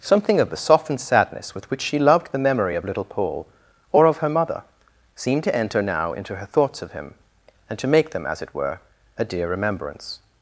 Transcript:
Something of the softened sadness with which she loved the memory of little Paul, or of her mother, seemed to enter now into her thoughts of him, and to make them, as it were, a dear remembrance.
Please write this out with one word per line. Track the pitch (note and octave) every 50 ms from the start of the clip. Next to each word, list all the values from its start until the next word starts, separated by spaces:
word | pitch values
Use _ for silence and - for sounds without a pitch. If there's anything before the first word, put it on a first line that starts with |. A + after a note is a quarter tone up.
| -
Something | - G3 G#3 G3+ - G#3 E3
of | - -
the | E2
softened | - - - D#3 D#3 - - D3 B2+
sadness | - - B2+ A2 G2 - - - - - -
with | G2 - _
which | C3+ C3+
she | - - - D3
loved | C#3+ C#3+ D#3 E3+ E3+ -
the | - C3+
memory | C3+ C3+ C3+ A#2+ G2+ F#2 F2
of | E2+ F2
little | F#2+ F#2 G#2+ F#2+
Paul, | _ - - G2 E2+ C#2+ D2+ D#2 _ _ _ _ _ _ _ _ _
or | - D3+ D#3+
of | D#3+ D3+
her | - E3 D3+
mother, | D3+ E3 E3 - - - - _ _ _ _ _ _ _ _ _ _
seemed | - - B2 C3+ D3+ D#3+
to | G#3 -
enter | - A2 G2+ - A2
now | G2+ G2+ F2 D#2 E2 E2+ C2
into | - G#2 - G2+
her | F#2 G2
thoughts | - - D#3 C#3+ C3 - - -
of | E2
him, | - D#2 D2 C#2+ - _ _ _ _ _ _ _ _ _ _
and | _ A2+ -
to | -
make | C3 D3+ D#3+ D3+ -
them, | - F2+ D#2
as | C#2 D#2+ -
it | - - -
were, | D2 C#2 C2+ D#2+ - _ _ _ _ _ _ _
a | - A#2
dear | G2+ F#2+ F2 F2 E2+
remembrance. | F2+ F#2+ G2+ G#2+ G2+ E2 C#2+ D2 D2 - - - - - _ _ _ _